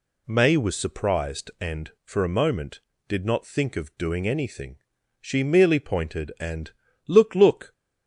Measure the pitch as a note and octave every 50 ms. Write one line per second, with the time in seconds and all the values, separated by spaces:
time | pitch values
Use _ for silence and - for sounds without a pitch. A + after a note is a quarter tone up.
0 | _ _ _ _ _ - A2 A#2 A#2+ C#3 E3 D#3 A#2 F#2+ - - - G2 _ -
1 | - G2+ F#2 E2 D2 C#2+ C#2 - - - _ _ - E2 D#2+ D#2 D#2+ - _ _
2 | _ - - G2+ F#2 F2 F2 G#2+ D3 D#3+ C3 E2+ C#2+ C2+ - - _ _ _ _
3 | _ _ G2+ F#2+ F#2 A2 A#2 - - - - C#3+ C#3+ B2+ - F2+ D#2 - _ -
4 | E2+ E2 E2+ F2+ F#2 G#2 C3 D#3 D3 - - - C#2 C2 C#2 _ _ _ _ _
5 | _ _ _ _ - - - C3+ C3+ C#3 D#3 F#3 F#3+ E3+ D#3+ C#3+ _ - G2+ F2
6 | E2 D#2 - D#2+ D#2 D2+ - _ E2+ E2 D#2+ D#2+ D#2 - _ _ _ _ _ _
7 | _ - F3 G#3+ A3 - - F#3 G3+ E3+ - - - - _ _ _ _ _ _
8 | _